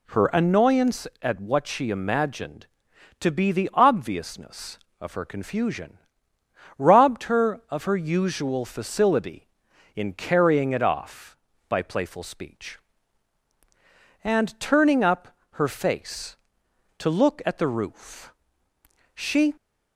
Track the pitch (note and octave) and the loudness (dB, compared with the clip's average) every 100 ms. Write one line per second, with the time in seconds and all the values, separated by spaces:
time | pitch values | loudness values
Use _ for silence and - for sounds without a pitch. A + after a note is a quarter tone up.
0 | _ A2+ G2+ E3+ F3 F#3+ B3 C4 B3 - | _ 2 2 2 2 4 4 2 0 -4
1 | - _ C3 F#2+ G2+ C#3+ - - B2+ G2 | -12 _ -6 -6 -2 -2 -2 -6 -4 -4
2 | F#2+ B2 D3+ - D2 - - _ _ _ | -2 -2 -2 -6 -14 -14 -20 _ _ _
3 | - _ F3 C#3+ G3 F3+ F#3+ - C4 A3 | -20 _ -2 0 0 0 -2 4 4 4
4 | A2+ F2+ - - D#2 - - - _ _ | -4 -6 -8 -16 -18 -16 -18 -18 _ _
5 | F2 G2 F2 G2+ F#2+ G#3 A#3 C3 D#2 - | -10 -10 -8 -10 -6 -4 -4 -6 -14 -18
6 | _ _ _ _ _ _ - - C#3 G#3+ | _ _ _ _ _ _ -20 2 6 8
7 | C#4 A#3 - A#3 A3+ F#3+ _ D3+ F#3+ G3 | 6 0 -4 0 0 -4 _ -8 -4 -4
8 | D#3 F3 F#3 - C#3 C3 B2 - A2 - | -2 0 0 -2 -4 -4 -6 -10 -8 2
9 | G#3 C#3 F2 D#2+ _ _ _ _ _ - | 2 2 -2 -16 _ _ _ _ _ -6
10 | G#2 F2+ - F3 F3 D3 C3+ B2+ A2+ D2 | -6 -8 0 4 4 2 0 0 0 0
11 | - - - _ _ _ _ G2 - G#2 | -8 -20 -20 _ _ _ _ -4 -2 -6
12 | F2+ F2+ E2+ - E2 _ - - _ _ | -6 -10 -16 -14 -16 _ -20 -20 _ _
13 | _ _ _ _ _ _ _ _ _ _ | _ _ _ _ _ _ _ _ _ _
14 | _ _ G#3+ A3+ A3 - - D4 D4+ C4+ | _ _ -2 0 -2 -6 2 4 6 4
15 | F#3 F3+ - _ _ - C#3+ - F3+ F#2 | 4 2 -4 _ _ -2 -2 0 -2 -2
16 | - - - - _ _ _ _ _ _ | -8 -14 -14 -18 _ _ _ _ _ _
17 | D#3+ E3 C#4+ - - - D3+ A2+ G2+ - | -2 2 2 2 -6 -2 -2 -2 -4 -8
18 | - - - _ _ _ _ _ _ _ | -20 -20 -20 _ _ _ _ _ _ _
19 | _ - - D4 D4+ - _ _ _ | _ -12 -2 0 0 -2 _ _ _